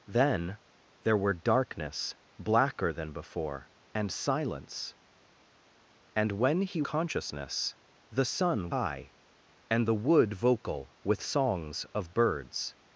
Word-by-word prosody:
Then 110 -8 +2 0.5
there 110 -1 +5
were 100 0 +2
darkness 85 -2 0 0.2
blacker - - +3
than 80 -2 -7
before, 70 -2 -6 0.2
and 105 -3 -1
silence; - - -2 1.2
and 105 -1 +2
when 130 - +3
he 190 -5 -1
consciousness 140 - -2 0.3
the 135 0 +2
sun 120 - 0
high - - -3 0.6
and 115 0 +3
the 115 - +4
wood 115 -2 +5
vocal 110 - 0
with 105 +1 +1
songs 105 - 0
of 90 -5 -4
birds. 75 - +1
110 Hz, 110 wpm, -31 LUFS, 85-130 Hz, 1.2 s, there